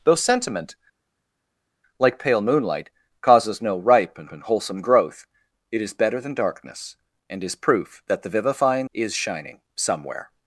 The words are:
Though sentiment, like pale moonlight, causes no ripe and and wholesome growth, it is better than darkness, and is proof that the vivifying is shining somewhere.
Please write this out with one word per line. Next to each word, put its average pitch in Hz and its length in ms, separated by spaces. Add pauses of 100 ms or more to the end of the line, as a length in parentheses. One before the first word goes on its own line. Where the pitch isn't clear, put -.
Though 165 120
sentiment, 147 600 (1200)
like 127 200
pale 120 220
moonlight, 104 480 (340)
causes 110 400
no 101 160
ripe 104 400
and 76 140
and 76 100
wholesome 98 400
growth, 107 440 (460)
it 113 100
is 101 120
better 113 260
than 139 160
darkness, - 640 (320)
and 95 140
is 90 120
proof - 520
that 98 160
the 98 60
vivifying 131 640
is 110 220
shining 78 460 (160)
somewhere. 73 540 (160)